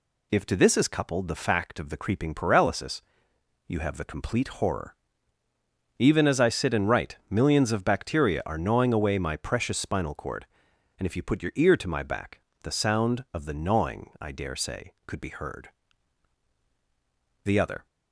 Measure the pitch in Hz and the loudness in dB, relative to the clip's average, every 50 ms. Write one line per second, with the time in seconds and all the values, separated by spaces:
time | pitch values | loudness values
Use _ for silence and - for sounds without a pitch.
0 | _ _ _ _ _ _ 107 101 - - 104 90 156 226 - 226 - - - - | _ _ _ _ _ _ -2 -2 0 0 2 4 4 4 4 2 0 -2 -2 -6
1 | - - 80 92 190 82 80 - - - 95 87 - - - - 78 73 - - | -6 -4 -4 -4 -4 -4 -6 -4 0 0 0 0 0 -4 -12 -12 -10 -10 -10 -8
2 | - - 98 - 85 80 76 - 90 87 117 175 170 95 - - 64 64 - - | -4 -4 -4 -2 -4 -8 -6 -4 0 4 4 4 4 2 -2 -4 -8 -10 -12 -12
3 | _ _ _ _ _ _ _ _ _ _ _ _ _ - 90 78 76 73 67 - | _ _ _ _ _ _ _ _ _ _ _ _ _ -8 -8 -6 -6 -6 -6 -8
4 | 78 - - 73 - - - 117 135 - - - 110 92 67 50 50 - _ _ | -12 -10 -10 -10 -8 -4 -2 -2 -2 -4 -4 -2 -2 -2 -2 -4 -8 -14 _ _
5 | _ _ _ _ _ _ _ _ _ _ _ _ _ _ _ _ _ _ _ _ | _ _ _ _ _ _ _ _ _ _ _ _ _ _ _ _ _ _ _ _
6 | 113 139 156 156 151 143 135 127 123 117 - - - 131 117 107 98 104 120 113 | 6 6 8 8 6 4 6 4 4 2 2 2 0 2 2 2 4 4 2 2
7 | 69 - - - _ _ 90 107 131 147 147 143 135 110 117 101 92 113 101 - | 2 -2 -10 -20 _ _ 2 4 6 6 6 4 4 2 0 -2 0 0 0 0
8 | - - - 156 143 104 82 67 - - 80 80 85 101 113 123 127 123 117 107 | -2 -2 0 2 2 2 2 0 -4 -4 -4 -2 0 2 2 4 4 4 2 2
9 | 104 101 101 98 90 78 78 - - - 123 117 - - 113 - - _ 104 95 | 2 2 0 0 0 -2 -4 -6 -2 -2 -2 -2 -2 -4 -4 -6 -4 _ -2 -2
10 | 85 73 73 - - - 57 50 - _ _ _ _ _ _ _ _ _ _ _ | -2 -4 -6 -8 -8 -8 -8 -8 -12 _ _ _ _ _ _ _ _ _ _ _
11 | 95 87 - 90 - - 120 92 - 87 _ - 156 185 175 - - 90 80 73 | -6 -4 -4 -6 -4 -4 -6 -4 -4 -6 _ 2 4 4 4 4 2 -4 -4 -4
12 | 69 69 67 50 50 - - _ _ _ _ _ - - - - - 110 107 110 | -4 -4 -6 -8 -8 -14 -20 _ _ _ _ _ -12 -8 -6 -2 0 0 2 2
13 | 113 117 123 123 131 _ - 82 71 78 73 76 78 90 110 113 82 67 55 50 | 2 0 -2 -4 -6 _ -10 -10 -8 -8 -8 -4 -2 0 2 2 2 0 -4 -10
14 | - - _ - - 76 69 76 71 67 65 - - - 58 - - - _ _ | -14 -18 _ -14 -12 -12 -10 -8 -8 -8 -6 -6 -8 -8 -8 -12 -14 -20 _ _
15 | _ - - 76 - 69 - - 80 67 - - - - _ _ _ _ _ _ | _ -12 -10 -10 -10 -12 -10 -10 -10 -10 -10 -12 -18 -20 _ _ _ _ _ _
16 | _ _ _ _ _ _ _ _ _ _ _ _ _ _ _ _ _ _ _ _ | _ _ _ _ _ _ _ _ _ _ _ _ _ _ _ _ _ _ _ _
17 | _ _ _ _ _ _ _ _ _ 104 101 104 92 - - 50 _ _ _ _ | _ _ _ _ _ _ _ _ _ 2 2 2 2 0 -4 -12 _ _ _ _
18 | _ _ | _ _